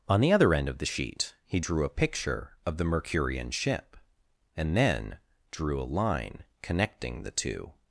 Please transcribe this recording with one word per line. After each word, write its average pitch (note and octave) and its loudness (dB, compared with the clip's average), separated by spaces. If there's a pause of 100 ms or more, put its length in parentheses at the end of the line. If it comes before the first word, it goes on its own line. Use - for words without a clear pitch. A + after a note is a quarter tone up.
On G2 6
the D#3 6
other E3+ 8
end C#2+ 2
of C2 -6
the D2+ -2
sheet - -4 (100)
he F#2+ 0
drew D#2+ 0
a C#2 -4
picture - -2 (140)
of D#2+ -2
the F2 0
Mercurian C#2 0
ship, - -4 (580)
and D#2+ 0
then B1+ 0 (340)
drew D2 -2
a - -4
line C#2+ -2 (180)
connecting B1 -4
the - -8
two. A1 -6 (200)